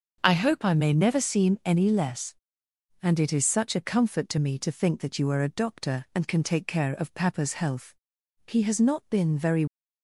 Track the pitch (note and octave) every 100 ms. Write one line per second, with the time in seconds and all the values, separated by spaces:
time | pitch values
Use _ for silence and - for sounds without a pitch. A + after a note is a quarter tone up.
0 | _ _ F#3 E3+ B3+ D#4+ G3 D#3 D3+ D3+
1 | G3+ C4+ - G#3 F#3 G3+ F3+ F3 G3 G#3+
2 | C#3 B2+ - _ _ _ _ _ _ _
3 | F3+ E3 D#3 D3 - G#3+ A3 F3+ - A#3
4 | A#3 - - D3+ C#3+ C3+ - - F#3 D3
5 | C#3+ - C#3+ C#3+ C#3+ - A3+ - - C3
6 | - F#3 D#3+ E3 D#3 E3 - E3 C#3 C3+
7 | D#3+ - F3+ - C#3+ - D#3+ B2+ - _
8 | _ _ _ _ - A#3 G#3+ G#3+ A#3 D4+
9 | _ G#3+ E3 D3+ E3 E3 D#3 _ _ _